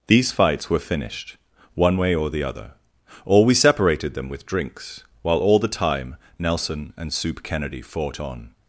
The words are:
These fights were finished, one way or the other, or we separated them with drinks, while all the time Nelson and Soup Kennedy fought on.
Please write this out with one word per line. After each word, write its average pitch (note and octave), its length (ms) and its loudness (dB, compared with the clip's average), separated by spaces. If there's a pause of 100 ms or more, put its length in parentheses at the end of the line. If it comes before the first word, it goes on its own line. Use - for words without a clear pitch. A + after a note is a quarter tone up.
These B2 240 4
fights D#2 380 0
were E2 100 2
finished, - 580 -8 (380)
one F2+ 220 4
way F2+ 180 2
or D#2 140 -2
the D2 140 -4
other, A1 280 -10 (540)
or G#2 200 8
we B2 80 6
separated F2+ 600 2
them C2+ 160 -8
with C#2 160 -10
drinks, - 600 -8 (160)
while E2 160 0
all G#2 220 4
the A2 80 0
time C#2+ 500 -4 (220)
Nelson D#2+ 580 -4
and D#2+ 160 -10
Soup - 300 -6
Kennedy C#2+ 380 -8
fought C#2+ 400 -8
on. B1 300 -12 (200)